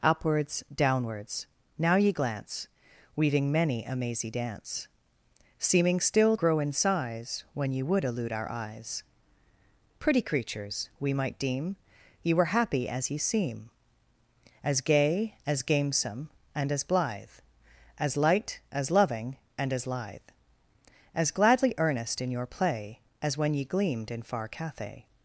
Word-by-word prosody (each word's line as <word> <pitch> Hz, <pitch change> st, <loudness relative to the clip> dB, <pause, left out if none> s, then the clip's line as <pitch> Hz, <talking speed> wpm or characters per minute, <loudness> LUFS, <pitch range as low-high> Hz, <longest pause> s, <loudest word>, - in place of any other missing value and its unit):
Upwards, 155 Hz, -2 st, +2 dB
downwards, 125 Hz, -7 st, 0 dB, 0.3 s
now 165 Hz, +3 st, +4 dB
ye 205 Hz, +1 st, +6 dB
glance, 125 Hz, -, -4 dB, 0.5 s
Weaving 145 Hz, -2 st, +3 dB
many 150 Hz, -8 st, +1 dB
a 130 Hz, -, -5 dB
mazy 120 Hz, -3 st, -3 dB
dance; 120 Hz, -3 st, -5 dB, 0.7 s
Seeming 180 Hz, 0 st, +4 dB
still 220 Hz, +4 st, +5 dB
grow 165 Hz, -6 st, +3 dB
in 145 Hz, -1 st, -1 dB
size 135 Hz, -, 0 dB
When 140 Hz, -2 st, -1 dB
ye 130 Hz, 0 st, -2 dB
would 190 Hz, +6 st, +2 dB
elude 120 Hz, -2 st, -3 dB
our 110 Hz, 0 st, -4 dB
eyes 110 Hz, +1 st, -7 dB, 1.0 s
Pretty 290 Hz, -6 st, +4 dB
creatures! 110 Hz, -, -3 dB
we 140 Hz, 0 st, 0 dB
might 135 Hz, -2 st, -2 dB
deem 140 Hz, +8 st, -2 dB, 0.4 s
Ye 165 Hz, 0 st, +2 dB
were 175 Hz, -1 st, +4 dB
happy 190 Hz, -, +1 dB
as 130 Hz, +2 st, -2 dB
ye 145 Hz, -, -3 dB
seem 125 Hz, -, -1 dB, 0.9 s
As 140 Hz, -1 st, +3 dB
gay, 155 Hz, -, +3 dB
as 145 Hz, -3 st, +1 dB
gamesome, 140 Hz, -1 st, +1 dB, 0.2 s
and 145 Hz, -1 st, -1 dB
as 140 Hz, -2 st, +1 dB
blithe, 155 Hz, -, -1 dB, 0.7 s
As 145 Hz, -2 st, -1 dB
light, 165 Hz, +9 st, +3 dB
as 140 Hz, 0 st, -2 dB
loving, 135 Hz, -, +3 dB, 0.2 s
and 135 Hz, -1 st, -2 dB
as 130 Hz, -1 st, -2 dB
lithe, 125 Hz, -6 st, -6 dB, 1.0 s
As 165 Hz, -2 st, +2 dB
gladly 235 Hz, +7 st, +5 dB
earnest 135 Hz, -9 st, 0 dB
in 125 Hz, 0 st, -3 dB
your 125 Hz, 0 st, -3 dB
play, 120 Hz, -, -3 dB, 0.2 s
As 150 Hz, -1 st, -1 dB
when 150 Hz, 0 st, +2 dB
ye 140 Hz, -1 st, -1 dB
gleamed 135 Hz, -, -1 dB
in 115 Hz, 0 st, -6 dB
far 115 Hz, -1 st, -6 dB
Cathay. 160 Hz, +3 st, -9 dB
140 Hz, 140 wpm, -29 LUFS, 120-165 Hz, 1.0 s, ye